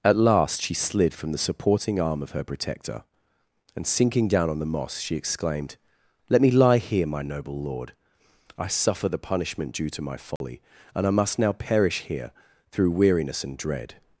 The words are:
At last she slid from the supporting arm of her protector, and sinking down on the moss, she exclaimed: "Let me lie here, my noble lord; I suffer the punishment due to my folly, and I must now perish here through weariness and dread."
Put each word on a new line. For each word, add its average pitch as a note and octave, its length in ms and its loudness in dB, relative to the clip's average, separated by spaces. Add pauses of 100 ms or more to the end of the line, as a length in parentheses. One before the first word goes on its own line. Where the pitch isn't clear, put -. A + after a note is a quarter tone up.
At G2+ 140 6
last A2 460 4
she - 100 -4
slid F2+ 400 0
from D#2+ 180 -6
the D2 60 -4
supporting G2+ 600 0
arm D#2 240 -2
of C#2+ 80 -12
her C#2+ 120 -6
protector, - 600 -8 (720)
and E2+ 100 -8
sinking A#2+ 420 2
down F2 220 4
on D2+ 80 -2
the D#2 80 -4
moss, D#2 340 -4
she - 160 -6
exclaimed: D2 600 -4 (500)
"Let B2 140 4
me C3+ 80 6
lie B2 300 6
here, F#2+ 260 0
my D2+ 160 -4
noble C#2+ 400 -8
lord; C2 320 -8 (640)
I - 80 -4
suffer F#2+ 440 0
the D#2+ 100 -4
punishment E2 560 -4
due D#2 160 -4
to - 100 -10
my C#2 160 -8
folly, B1 420 -10 (360)
and F#2+ 100 0
I G2 60 4
must G2+ 260 0
now G#2+ 160 2
perish G#2 480 0
here B1+ 300 -8 (400)
through F#2 180 2
weariness E2+ 540 2
and C2+ 120 -10
dread." C2 420 -6 (220)